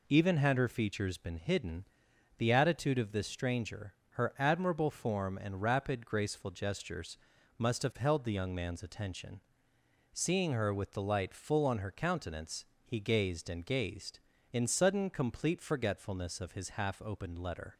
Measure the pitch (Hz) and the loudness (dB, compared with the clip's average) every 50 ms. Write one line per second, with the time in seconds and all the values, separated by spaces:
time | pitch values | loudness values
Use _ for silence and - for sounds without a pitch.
0 | _ _ 139 156 160 185 180 147 139 143 135 123 127 117 - - 113 101 - - | _ _ 6 6 6 6 4 4 4 4 4 4 2 0 2 0 0 0 0 -2
1 | 101 95 90 - - 87 82 82 82 - 185 180 117 85 80 87 95 _ _ _ | -2 -2 -2 -4 -6 -8 -8 -6 -2 0 0 0 0 -4 -8 -8 -10 _ _ _
2 | _ _ _ _ _ _ _ _ 113 113 117 127 151 170 170 - - 143 135 123 | _ _ _ _ _ _ _ _ 4 6 6 6 6 4 2 2 0 0 2 2
3 | 113 101 104 104 95 - - - - 127 123 123 110 - - 101 101 101 _ _ | 0 0 -2 -2 -2 -2 -6 -4 -2 0 0 0 -2 -4 -8 -10 -12 -14 _ _
4 | _ _ - - 120 113 - - 139 147 165 170 185 180 170 151 156 151 - - | _ _ -2 -2 -2 -2 0 2 2 2 2 4 2 0 2 2 0 0 -2 -2
5 | - 123 104 101 95 95 95 95 101 101 98 95 101 113 123 139 - - 135 117 | -2 0 0 2 0 -2 -4 -4 -6 -6 -4 -2 2 2 2 2 0 -2 -6 -6
6 | 113 - - 104 104 101 - - - 101 87 - 101 101 101 - - - 90 85 | -4 -2 0 0 0 0 -4 -8 -8 -10 -6 -2 -2 -2 -2 -4 -6 -8 -8 -8
7 | 82 - - _ - _ _ _ _ _ _ - 113 120 123 - - 127 - - | -8 -10 -14 _ -20 _ _ _ _ _ _ 0 0 0 0 0 -2 -4 -2 0
8 | 120 147 151 151 123 117 104 98 92 92 92 90 87 87 87 - - 85 - - | 2 2 2 2 0 0 0 0 0 0 -2 -2 -2 -2 -4 -6 -8 -12 -8 -6
9 | 104 95 87 - - 95 95 92 _ _ _ _ _ _ _ _ _ _ _ _ | -6 -6 -6 -8 -10 -12 -14 -16 _ _ _ _ _ _ _ _ _ _ _ _
10 | _ _ - - - - 175 190 185 165 131 113 107 104 101 101 98 - - 104 | _ _ -6 -4 0 2 2 2 2 2 2 2 2 2 2 0 -2 -2 -2 -2
11 | 98 101 104 101 95 - - - - - 151 151 147 131 120 104 95 98 - - | 0 2 2 2 0 -2 -6 -14 -2 2 4 4 4 4 2 0 -2 -6 -6 -2
12 | 156 175 185 156 - 87 80 78 80 - - - - _ _ _ _ _ 120 110 | -2 0 0 -2 -4 -6 -6 -6 -8 -8 -10 -12 -12 _ _ _ _ _ -4 -4
13 | 101 113 113 110 101 92 87 82 - - 87 85 80 - 131 135 113 87 98 95 | 2 4 4 4 4 2 0 -4 -6 -6 -6 -6 -2 -2 0 0 0 -2 -6 -10
14 | - - - - _ _ _ _ _ _ - 120 120 113 - - 180 196 196 202 | -14 -14 -16 -16 _ _ _ _ _ _ -2 0 0 0 4 4 4 4 4 2
15 | 196 185 - - 135 117 - - - 156 180 - - - 156 127 117 104 92 - | -2 -2 0 0 -2 -2 -2 0 0 0 0 -2 -2 -4 -2 0 2 0 0 -2
16 | - - 98 92 90 85 - - 92 82 - 101 90 - - - 101 98 95 - | -4 -6 -4 -4 -4 -6 -4 -6 -8 -6 -6 -8 -8 -6 -4 -2 -2 -2 -4 -6
17 | - 110 101 - 98 87 87 85 90 90 82 - 98 92 - | -6 -8 -6 -6 -6 -8 -6 -4 -4 -4 -4 -6 -8 -12 -12